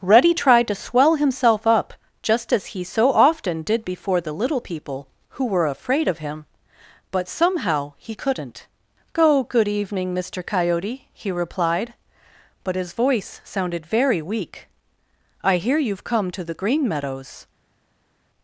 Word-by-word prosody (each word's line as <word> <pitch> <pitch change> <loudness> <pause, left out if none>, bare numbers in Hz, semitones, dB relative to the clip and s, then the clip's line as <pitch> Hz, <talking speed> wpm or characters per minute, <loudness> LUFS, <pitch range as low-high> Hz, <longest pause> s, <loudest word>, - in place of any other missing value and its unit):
Reddy 235 - +8
tried 255 -7 +5
to 205 - -1
swell 265 +9 +4
himself 255 -7 +2
up 225 -2 +3 0.3
just 230 +1 0
as 200 - 0
he 185 - -5
so 225 +8 +2
often 245 - +4
did 220 +6 -1
before 180 0 -1
the 160 -3 -6
little 250 - -1
people 140 -7 -8 0.2
who 265 - -3
were 180 -8 +1
afraid 260 - -1
of 170 - +1
him, 155 -1 -8 0.7
but 185 -1 -1
somehow 180 - 0
he 225 - -9
couldn't. 270 +4 -5 0.5
"Go 305 -5 +5
good 230 -3 +1
evening, 205 -3 -2
Mister 180 0 -4
Coyote," 180 +7 -2
he 200 - -5
replied, 175 +4 -1 0.7
but 185 -1 -3
his 180 -2 -4
voice 245 -4 -1
sounded 175 -4 -4
very 225 - +1
weak. 210 +8 -6 0.7
"I 195 -2 +4
hear 245 - +1
you've 215 -11 -2
come 215 -6 -1
to 180 0 -7
the 165 -1 -7
Green 255 - 0
Meadows. 135 - -6
205 Hz, 150 wpm, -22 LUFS, 175-245 Hz, 0.7 s, Reddy